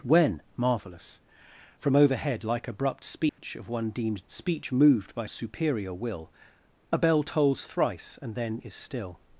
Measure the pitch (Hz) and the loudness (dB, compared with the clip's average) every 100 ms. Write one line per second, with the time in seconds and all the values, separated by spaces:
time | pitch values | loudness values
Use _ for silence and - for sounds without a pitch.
0 | 120 170 147 78 _ - 123 117 95 87 | 4 4 4 0 _ -2 0 0 -4 -16
1 | - - _ _ - - - _ 143 139 | -18 -20 _ _ -20 -20 -20 _ 2 6
2 | 147 123 147 117 110 120 - 110 135 - | 6 4 -2 -4 -2 -4 -4 -2 -2 -2
3 | - - 156 _ - - 104 117 113 107 | -12 -2 -2 _ -14 -12 -6 -4 -4 -2
4 | 110 101 _ - - 160 - 127 147 117 | -2 -4 _ -8 -4 -4 -2 6 6 6
5 | - - 107 - 113 - 160 117 95 90 | 0 -10 -8 -8 -10 -2 -2 -2 -4 -4
6 | 117 87 80 _ - _ _ _ _ 139 | -4 -6 -10 _ -20 _ _ _ _ 0
7 | 160 156 147 160 143 135 - - 139 90 | 2 2 2 2 2 2 -4 0 0 -2
8 | - - 120 107 117 110 110 - - 127 | -12 -10 -8 -4 -4 -4 -8 -12 -8 -6
9 | 95 87 _ | -8 -12 _